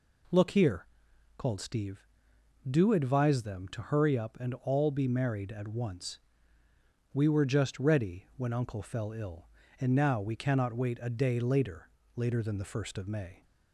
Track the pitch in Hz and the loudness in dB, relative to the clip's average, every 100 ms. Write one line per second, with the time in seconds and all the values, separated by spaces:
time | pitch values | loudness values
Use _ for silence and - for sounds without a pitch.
0 | _ _ _ 175 180 202 160 87 - _ | _ _ _ 4 4 4 4 2 -12 _
1 | _ _ _ - 139 98 - 117 101 98 | _ _ _ -6 -4 -4 -4 -4 -4 -10
2 | _ _ _ _ _ _ 135 143 202 196 | _ _ _ _ _ _ -2 2 4 4
3 | 131 139 147 135 107 95 95 - - 147 | 2 4 4 2 -2 -10 -10 -12 -2 2
4 | 151 127 110 - 123 135 131 139 151 143 | 2 2 -4 -6 -8 -6 -2 0 0 0
5 | 131 123 127 107 98 107 104 113 117 90 | 0 0 -2 -4 -6 -8 -8 -6 -6 -8
6 | - - _ _ _ _ _ _ _ _ | -14 -16 _ _ _ _ _ _ _ _
7 | _ 135 151 151 139 143 135 - 135 156 | _ 0 4 4 4 4 2 0 4 4
8 | 104 87 _ - 123 120 123 107 - 120 | 2 -8 _ -6 -4 -2 -4 -6 -6 -6
9 | 107 110 101 82 - - _ - 127 131 | -6 -6 -8 -10 -18 -20 _ -4 2 4
10 | 147 120 101 117 143 135 123 117 127 120 | 4 2 -2 -4 0 2 0 0 -2 -2
11 | 120 117 135 120 120 139 120 82 - _ | -6 0 0 2 2 2 0 -6 -18 _
12 | _ - 120 117 110 98 98 120 98 - | _ -4 0 0 -2 -4 -6 -8 -8 -8
13 | 95 107 87 90 _ _ _ | -6 -8 -8 -14 _ _ _